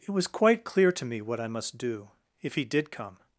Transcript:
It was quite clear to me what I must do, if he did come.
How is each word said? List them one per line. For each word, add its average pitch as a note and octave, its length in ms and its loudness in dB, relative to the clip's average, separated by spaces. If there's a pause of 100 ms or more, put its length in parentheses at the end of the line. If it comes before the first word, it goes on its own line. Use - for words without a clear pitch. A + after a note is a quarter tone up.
It - 100 -8
was F#3+ 180 0
quite A3+ 360 4
clear F#3+ 280 4
to D#3+ 140 -6
me A#2 160 -4
what A2+ 180 -4
I A2+ 80 -4
must A2+ 300 -6
do, A2 320 -4 (320)
if - 140 -6
he D3 80 0
did D3 260 -2
come. G2 280 -12 (200)